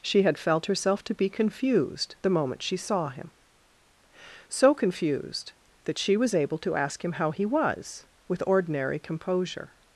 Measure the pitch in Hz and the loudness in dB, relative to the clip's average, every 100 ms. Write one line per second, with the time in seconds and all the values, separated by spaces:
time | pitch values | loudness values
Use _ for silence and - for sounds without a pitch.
0 | - 202 190 151 - 160 - 190 190 202 | 4 4 4 2 0 0 0 0 0 0
1 | - 214 196 - 220 - 262 226 135 - | -2 -2 0 2 -2 0 2 2 2 -4
2 | - - 190 175 135 - - 185 - 196 | -8 -2 0 2 0 -4 -4 -6 -2 -2
3 | 147 127 165 _ _ _ _ _ _ _ | -2 -8 -14 _ _ _ _ _ _ _
4 | _ - - - - - 262 294 202 - | _ -20 -20 -20 -12 4 4 6 0 0
5 | 160 131 - - - _ _ _ - 151 | -2 -2 -4 -10 -12 _ _ _ -6 -4
6 | - 202 247 175 139 156 190 156 143 - | 2 2 4 2 0 -2 -2 0 -2 -4
7 | 175 170 156 156 208 294 220 - - - | -6 -2 -2 0 0 2 0 -2 -8 -16
8 | - _ - 180 - 190 170 147 135 147 | -20 _ -8 -4 2 2 2 -2 -2 -4
9 | - 160 - 185 185 - 147 _ _ | -6 -8 -2 -2 -2 -8 -14 _ _